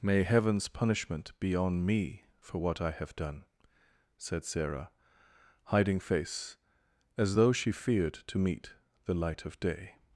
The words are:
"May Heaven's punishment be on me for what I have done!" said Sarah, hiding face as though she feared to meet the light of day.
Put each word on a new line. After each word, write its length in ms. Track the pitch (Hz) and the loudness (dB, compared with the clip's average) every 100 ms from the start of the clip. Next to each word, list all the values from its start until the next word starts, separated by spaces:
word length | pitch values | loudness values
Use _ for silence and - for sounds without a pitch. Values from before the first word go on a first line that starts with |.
"May 200 | 98 98 | 4 4
Heaven's 460 | 87 117 110 104 - | 6 4 4 0 -2
punishment 680 | - 113 107 - 80 - - | -2 0 0 -2 -8 -10 -4
be 140 | 95 | 0
on 320 | 90 92 87 90 | 2 2 0 2
me 380 | 110 78 110 _ _ | 0 -2 -8 _ _
for 180 | - 90 | -10 -4
what 220 | 87 82 | -2 -2
I 100 | 82 | -4
have 240 | 80 - | -6 -10
done!" 300 | - 78 73 - _ _ _ _ _ _ _ | -6 -8 -8 -16 _ _ _ _ _ _ _
said 280 | - 85 | -6 -6
Sarah, 460 | - 82 76 69 - _ _ _ _ _ - _ | -4 -4 -2 -4 -10 _ _ _ _ _ -20 _
hiding 340 | - 104 98 95 | 0 2 4 0
face 560 | - 87 73 - - - _ _ _ _ _ - | 2 0 0 -8 -12 -16 _ _ _ _ _ -2
as 200 | 101 | 2
though 160 | 101 120 | 4 4
she 200 | 123 120 | 4 -2
feared 420 | - - 110 80 | -2 0 2 0
to 240 | - - 98 | -4 -4 0
meet 360 | 92 - - - _ _ | 0 0 -10 -20 _ _
the 100 | - | -4
light 300 | 87 85 80 | -2 -2 -4
of 140 | - - | -10 -4
day. 380 | 90 78 90 - _ | -4 -4 -10 -20 _